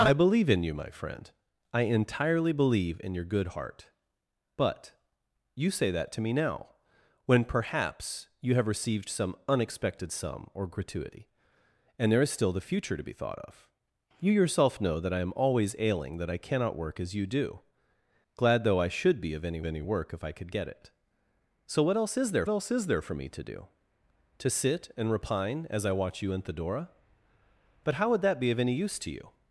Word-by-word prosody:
I 135 - +9
believe 185 +8 +6
in 90 -4 +5
you, 80 -2 -2
my 75 -1 -8
friend - - -10 0.4
I 120 - +2
entirely 145 +9 +2
believe 115 - +2
in 95 - -6
your 90 -1 -4
good 95 +1 -1
heart; 90 - -10 0.7
but, - - -1 0.6
you 155 +8 0
say 145 - +1
that 85 -3 -3
to - - -4
me 110 +1 -1
now 155 +3 -1 0.5
(when, 125 -2 +7
perhaps, 115 -2 -2
you 125 0 +2
have 125 -3 +3
received 105 -1 -1
some 95 -5 -2
unexpected 130 -5 -1
sum - - -6
or 100 0 -4
gratuity) 85 - -8 0.7
and 110 - +4
there 115 +3 +7
is 145 - +4
still 95 - +2
the 95 +1 -6
future 195 +3 -1
to - - -8
be - - -11
thought - - -7
of. - - -24 0.5
You 195 +4 +4
yourself 170 - +4
know 85 -5 +1
that 90 +2 -2
I 90 - 0
am 90 +1 -3
always 120 -6 +3
ailing 105 -7 -1
that 85 +1 -4
I 90 - -7
cannot 120 - 0
work 80 -2 -7
as 90 +1 -5
you 100 -1 -2
do, 140 +7 -2 0.8
glad 120 -1 +5
though 100 -5 +4
I 85 +1 -1
should 185 0 +4
be 80 -3 -4
of 75 - -7
any 85 -2 -5
any 80 -2 -5
work - - -3
if - - -12
I - - -5
could - - -13
get - - -3
it; - - -17 0.7
so 155 - +3
what 185 +7 +3
else 220 0 0
is 260 -2 +2
there - - +2
else 205 0 0
is 245 -2 +1
there 155 - +1
for - - -7
me 65 -2 -8
to - - -11
do? - - -12 0.7
To - - 0
sit 145 +6 +1
and 115 -2 -1
repine 110 - -1
as 105 -1 -1
I 95 0 +1
watch 95 0 -3
you 100 -2 -2
and 95 +1 -4
Thedora? 95 - -5 0.9
But - - +1
how 215 +3 +2
would 225 - +4
that 195 -2 +3
be 125 -1 +2
of 120 - 0
any 125 0 +3
use 200 +6 -2
to - - -6
you? - - -13
115 Hz, 205 wpm, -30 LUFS, 95-150 Hz, 0.9 s, I